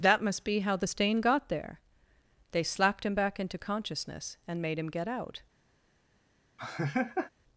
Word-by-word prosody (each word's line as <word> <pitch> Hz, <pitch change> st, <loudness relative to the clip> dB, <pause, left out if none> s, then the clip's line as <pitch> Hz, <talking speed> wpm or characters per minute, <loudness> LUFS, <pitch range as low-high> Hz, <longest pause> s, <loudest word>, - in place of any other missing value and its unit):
That 205 Hz, +3 st, +8 dB
must 200 Hz, -3 st, 0 dB
be 210 Hz, 0 st, +1 dB
how 200 Hz, -1 st, +2 dB
the 195 Hz, -, -1 dB
stain 210 Hz, +4 st, +3 dB
got 270 Hz, +5 st, +4 dB
there. -, -, -5 dB, 0.7 s
They 170 Hz, -1 st, +2 dB
slapped 195 Hz, +4 st, +3 dB
him 210 Hz, -1 st, 0 dB
back 200 Hz, 0 st, +1 dB
into 185 Hz, -1 st, -4 dB
consciousness 205 Hz, -8 st, -4 dB
and 170 Hz, 0 st, -4 dB
made 160 Hz, 0 st, -1 dB
him 160 Hz, 0 st, -3 dB
get 170 Hz, +4 st, -3 dB
out. 250 Hz, +2 st, -6 dB
200 Hz, 150 wpm, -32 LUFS, 170-210 Hz, 0.7 s, That